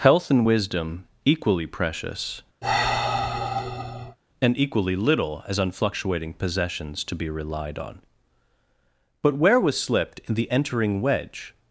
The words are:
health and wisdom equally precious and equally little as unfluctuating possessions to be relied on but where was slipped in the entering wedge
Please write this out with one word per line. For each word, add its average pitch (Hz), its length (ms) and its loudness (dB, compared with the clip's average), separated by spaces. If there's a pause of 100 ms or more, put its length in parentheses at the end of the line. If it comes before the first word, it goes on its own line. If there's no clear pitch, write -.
health 160 240 6
and 120 160 6
wisdom 92 600 0 (200)
equally 101 400 4
precious - 760 -6 (2000)
and 123 180 2
equally 101 380 0
little 98 500 0
as 101 140 0
unfluctuating 90 720 -2
possessions 87 720 -4
to - 100 -6
be 82 140 -4
relied 78 500 -6
on - 220 -12 (1200)
but 143 140 4
where 202 240 6
was 156 200 0
slipped 101 420 0
in - 120 -4
the 110 160 0
entering 113 540 0
wedge 107 500 -4 (180)